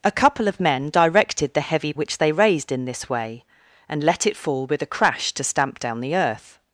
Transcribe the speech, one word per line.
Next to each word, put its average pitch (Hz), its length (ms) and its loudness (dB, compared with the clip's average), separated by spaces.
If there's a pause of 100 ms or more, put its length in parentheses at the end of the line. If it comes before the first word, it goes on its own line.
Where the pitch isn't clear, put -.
A 202 80 0
couple 247 360 2
of 196 120 -4
men 147 300 0
directed 165 640 2
the 147 80 0
heavy 151 320 -2
which 147 260 -6
they 156 120 4
raised 175 400 2
in 127 140 -2
this 123 260 -10
way, 117 340 -6 (440)
and 147 160 -4
let 165 200 2
it 208 120 0
fall 135 300 -4
with 143 140 -2
a - 120 -6
crash - 400 0
to - 100 -6
stamp 135 380 -2
down 117 200 -4
the 135 140 -4
earth. 143 460 -4 (140)